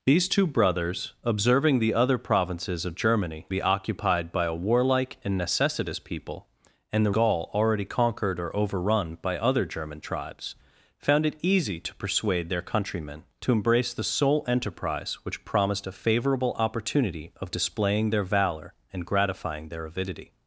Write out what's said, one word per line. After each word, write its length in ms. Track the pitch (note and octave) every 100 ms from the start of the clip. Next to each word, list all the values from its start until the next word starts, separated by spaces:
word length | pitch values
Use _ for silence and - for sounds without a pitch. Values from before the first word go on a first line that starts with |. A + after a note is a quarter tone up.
| -
These 220 | E3 -
two 180 | - F#3
brothers, 640 | C3 G2 F2 E2+ F#2 - _
observing 540 | A#2+ G#2+ A2 B2+ D3+ C3
the 160 | A2
other 240 | G2 B2+ B2
provinces 680 | - G#2 F2 F2 - F2
of 100 | F2
Germany 540 | F2 A2 A2+ F2 D#2+ -
be 100 | F#2
occupied 720 | E2+ G2 - G2 G2+ F2 E2
by 140 | F#2 E2+
a 80 |
warlike 640 | E2+ F#2+ A#2+ C3 C3 C3 -
and 140 | G#2 F#2+
necessitous 640 | F2 - C#3+ - E2+ D#2+
people, 480 | - D#2+ - D2+ - _ _ _ _
and 120 | G#2+
the 60 | G#2+
Gaul 400 | G#2 A2+ F2 E2+ G#2
already 300 | A2 G#2+ G2
conquered 520 | - A#2+ A2+ G2+ F2
or 180 | F2 G#2
overrun 600 | G#2 G2 F#2 G#2+ E2 E2
by 160 | F#2 E2+
other 300 | A#2 C3 F2
German 340 | E2+ D#2 D2+
tribes, 540 | - D#2 D2 - - - _ _ _ _
found 300 | - D3 D#3
it 140 | -
easy 380 | F3+ G3 B2 E2
to 160 | - -
persuade 540 | G2+ - A2 F2+ E2+
their 120 | F2+
countrymen 600 | - A2 G2 F#2 D2 D2 - _
to 120 | -
embrace 420 | A2+ A2 A#2+ B2
the 100 | -
sole 400 | G#2+ - C#3 D3+ -
enterprise 680 | B2 G#2+ - E2+ D2 D2+ -
which 200 | - -
promised 440 | - A2 G2 G2+ F#2+
a 40 |
favorable 600 | - A#2 A2+ C3+ C3 B2 -
opportunity 720 | A2 A#2 - D3 A2 D#2+ D#2+ -
of 120 | F#2
displaying 640 | G#2 - - G2+ G#2 A2
their 120 | G#2+
valor 520 | F#2+ G2+ F#2+ D#2+ E2 _ _
and 160 | F#2 E2+
gratifying 600 | G2 G2 F#2 - D#2 D#2
their 160 | E2 D#2+
avidity. 480 | E2+ F#2+ D#2+ - _